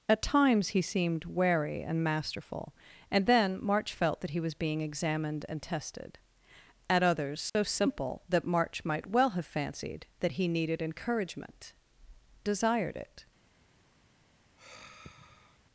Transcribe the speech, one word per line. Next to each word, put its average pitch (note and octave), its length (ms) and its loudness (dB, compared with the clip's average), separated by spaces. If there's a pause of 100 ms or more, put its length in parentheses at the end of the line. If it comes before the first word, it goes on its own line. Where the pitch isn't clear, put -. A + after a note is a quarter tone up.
At G#3+ 140 4
times B3+ 480 6
he F#3+ 120 2
seemed E3+ 440 0
wary E3 560 2
and E3 220 0
masterful, - 720 -4 (360)
and G3 160 2
then G3+ 360 4
March G3+ 320 0
felt - 280 0
that D3 100 -6
he E3 80 -2
was D#3+ 140 -2
being D#3 280 -2
examined D#3 680 -2
and D#3 140 -6
tested; - 560 -8 (720)
at F3+ 140 4
others D#3 360 2
so - 240 -2
simple - 640 0
that F3 180 2
March E3+ 380 -2
might D#3+ 280 -4
well B3 200 4
have F3 140 -4
fancied - 600 -6 (140)
that F3 140 0
he F3+ 140 0
needed E3 340 0
encouragement, - 920 -6 (720)
desired G#3 500 0
it. - 300 -12 (2500)